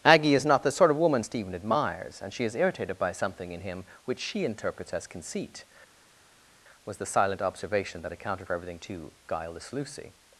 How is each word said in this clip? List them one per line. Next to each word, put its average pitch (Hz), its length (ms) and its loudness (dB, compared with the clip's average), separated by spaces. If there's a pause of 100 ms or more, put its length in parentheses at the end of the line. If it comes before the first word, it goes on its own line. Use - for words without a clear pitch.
"Aggie 151 300 10
is 135 120 4
not 143 180 6
the 139 80 2
sort 175 180 6
of 147 80 4
woman 151 260 4
Stephen 101 340 -6
admires, 101 680 -2
and 98 100 -8
she 123 120 -2
is 110 100 -2
irritated 117 420 -2
by 92 140 0
something 90 400 -6
in 85 100 -10
him 92 220 -8 (220)
which 127 160 -4
she 196 240 -4
interprets 98 480 -6
as 87 160 -6
conceit," - 560 -10 (1200)
was 104 100 -10
the 98 100 -8
silent 98 360 2
observation 92 600 -2
that 85 120 -8
accounted 95 340 -6
for 92 100 -4
everything 87 260 -6
to 85 320 -12 (140)
guileless 82 460 -8
Lucy. - 400 -10 (280)